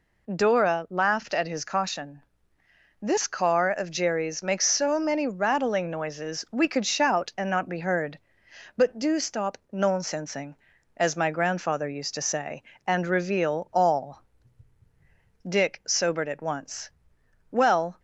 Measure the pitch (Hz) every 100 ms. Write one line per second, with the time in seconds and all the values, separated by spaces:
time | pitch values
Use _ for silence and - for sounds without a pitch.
0 | _ _ - 185 208 240 196 170 165 185
1 | 196 214 226 190 170 160 - 190 190 -
2 | 143 143 _ _ _ _ _ _ _ _
3 | 208 392 - - 175 170 180 - 180 165
4 | 175 165 160 156 185 196 226 - 285 302
5 | 311 302 277 185 202 277 254 202 175 160
6 | 156 151 156 160 - 233 320 262 208 -
7 | 294 180 - - 190 185 185 175 175 180
8 | 151 147 _ _ _ - - - 247 226
9 | 285 320 - 226 196 - _ 196 196 185
10 | 180 156 151 139 143 147 _ _ _ -
11 | 170 160 160 156 175 185 175 147 147 143
12 | 143 - - 151 147 151 - - - 180
13 | 175 180 180 196 156 151 - 185 180 143
14 | 135 - _ _ _ _ - _ _ _
15 | _ _ _ _ 185 202 180 - - -
16 | 175 160 156 143 160 143 135 - - _
17 | _ _ _ _ _ 233 254 175 170 -